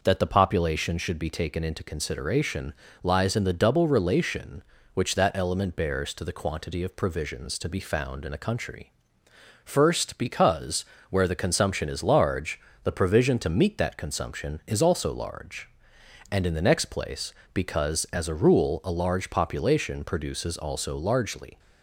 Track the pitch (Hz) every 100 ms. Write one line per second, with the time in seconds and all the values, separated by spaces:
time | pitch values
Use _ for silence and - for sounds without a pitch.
0 | - 95 90 98 95 95 85 78 - 85
1 | - 80 80 - 80 85 80 78 - 76
2 | - 76 69 131 151 78 67 - - -
3 | 90 92 95 110 95 85 104 151 165 131
4 | 87 139 - - - 95 - - _ -
5 | 92 - 95 98 90 92 95 85 78 67
6 | 73 - - - 80 78 - 87 90 -
7 | 98 82 73 62 69 - 85 95 - 78
8 | 67 69 73 71 - 117 - - - _
9 | _ _ _ - - - - 139 156 165
10 | - - 120 - 180 78 62 - - -
11 | _ 95 90 - 92 - 98 - 76 78
12 | 82 143 76 65 78 - - - 92 -
13 | 95 110 127 120 85 85 208 - 80 -
14 | 76 - 62 - 73 78 - 104 165 175
15 | 90 58 57 - - - - _ _ -
16 | - - - 101 90 80 98 165 - -
17 | - 65 - - - - 90 82 73 80
18 | - 104 82 80 143 147 71 76 95 87
19 | 90 92 - - 85 73 92 156 - 69
20 | 71 80 71 69 87 - 76 69 - 69
21 | 87 127 107 - - - _ _